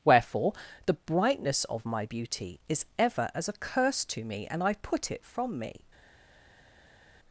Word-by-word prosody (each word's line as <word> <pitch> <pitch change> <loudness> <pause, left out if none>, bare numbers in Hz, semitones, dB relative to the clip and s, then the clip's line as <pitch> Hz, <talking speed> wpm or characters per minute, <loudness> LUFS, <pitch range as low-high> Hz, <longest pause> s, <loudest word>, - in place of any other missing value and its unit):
Wherefore - - +7 0.3
the - - +5
brightness 170 - +2
of 115 -1 -6
my 110 -2 -2
beauty 110 -4 -6
is 150 -1 +1
ever 235 +2 +3
as 170 +3 -2
a - - -3
curse 260 +5 +2
to 110 - -4
me, 105 -2 -6
and 165 +3 -2
I 200 +2 +3
put 320 +10 -3
it 485 - -7
from 245 +1 -4
me.' - - -9
160 Hz, 155 wpm, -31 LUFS, -, 0.3 s, Wherefore